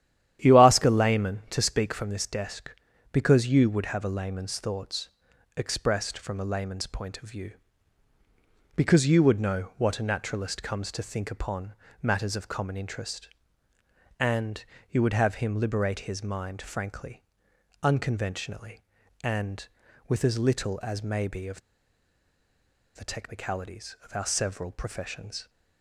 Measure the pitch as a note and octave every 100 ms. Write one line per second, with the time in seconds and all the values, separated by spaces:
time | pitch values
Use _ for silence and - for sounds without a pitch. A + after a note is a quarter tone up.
0 | _ _ _ _ C3 B2+ B2+ - B2+ A2
1 | A2 A2 G2 G#2 - - - - G#2+ -
2 | G#2+ G2+ - G#2+ G2 - - - _ _
3 | _ C#3 - C3 A#2+ C3+ A#2 G#2 G2 G#2
4 | G2+ G2 F#2+ F#2+ F#2+ - A2 G2 - -
5 | - _ _ _ _ - A2+ - A#2 G2+
6 | - - - G2 G2 G2 G2 F#2+ - -
7 | G2 - G#2+ G#2 F#2+ - _ _ _ _
8 | _ _ _ _ _ _ _ - C#3 E3+
9 | C3+ E3 C#3+ G2+ G#2 F#2+ F2+ - A2+ -
10 | G#2+ G#2 - G#2 F#2+ - - G2+ G2 -
11 | - A#2 G2+ G2 - F#2+ G2 - - -
12 | A#2+ G2 G#2+ G2+ - - F#2+ F#2+ F#2+ -
13 | G#2 - - _ _ _ _ _ _ _
14 | _ - B2 A#2 A2 G#2+ - - _ B2+
15 | A#2 G#2+ A2 - A2+ G#2 A2+ G#2+ G2+ G2
16 | - G2 G#2 G2 F#2 F#2+ - - G2+ -
17 | B2 - _ _ _ _ _ _ D3 C#3
18 | - A2 G2+ F#2+ - G#2+ A2 - _ _
19 | _ _ B2 G#2+ G2+ G2 - _ _ -
20 | - A#2+ B2+ A2+ B2 B2 G#2 F#2+ A#2 G#2
21 | G#2 G#2+ G2+ F#2 F#2+ G2 _ _ _ _
22 | _ _ _ _ _ _ _ _ _ -
23 | - - - - - F#2+ F#2+ F#2 - -
24 | - G#2 G2 - G2+ F#2 F2+ - - -
25 | F2+ - G#2 - - _ _ _